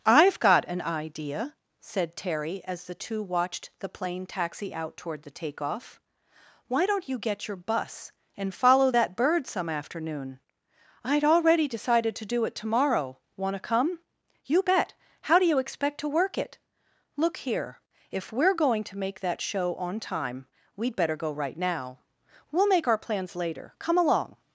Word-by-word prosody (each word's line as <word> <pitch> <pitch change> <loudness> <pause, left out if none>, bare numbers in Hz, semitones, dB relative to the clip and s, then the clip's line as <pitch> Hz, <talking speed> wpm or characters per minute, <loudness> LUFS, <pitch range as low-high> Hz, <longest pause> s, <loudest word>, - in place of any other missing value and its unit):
"I've 315 - +8
got - - +7
an 175 0 -4
idea," 160 - -4 0.2
said 170 -4 -3
Terry 170 +1 -4
as 180 -1 -6
the 180 - -9
two 220 +4 -5
watched 180 -2 -2
the 195 - -6
plane 185 0 -5
taxi 185 +1 -4
out 160 -1 -6
toward 160 -4 -7
the 145 -2 -15
takeoff. 150 - -6 0.7
"Why 365 - +2
don't 400 -5 0
you 260 -2 -3
get 205 -1 -3
your 205 -2 -6
bus 220 +6 -4 0.3
and 195 -1 -4
follow 260 +1 +6
that 235 -6 +2
bird 285 +4 +3
some 175 -4 -4
afternoon?" 150 -3 -6 0.6
"I'd 295 +2 +2
already 325 0 +6
decided 230 -2 +1
to 220 - -7
do 240 +2 0
it - - -3
tomorrow. 225 - +1 0.2
Want 195 0 -1
to 195 - -5
come?" 260 - +1 0.4
"You 340 +7 +3
bet! 370 -1 +3 0.3
How 330 +3 +7
do 365 - +4
you 315 -5 +4
expect 285 +2 -2
to 300 - -2
work 360 +6 +1
it?" - - -4 0.6
"Look 330 +3 +1
here, - - -4 0.3
if 190 +3 -6
we're 340 +10 +5
going 255 - +2
to 195 - -10
make 195 -1 -4
that 180 -2 -2
show 180 -3 -1
on 180 +3 -4
time, 130 - -5 0.3
we'd 230 +3 -2
better 160 -4 +1
go 155 -1 -3
right 145 -2 -4
now. 160 -8 -3 0.5
We'll 385 +6 +4
make 360 -6 +4
our 225 -2 +4
plans 195 -5 -4
later. 170 -2 -5
Come 335 +1 +1
along." 350 -3 +3
200 Hz, 175 wpm, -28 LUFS, 175-275 Hz, 0.7 s, I've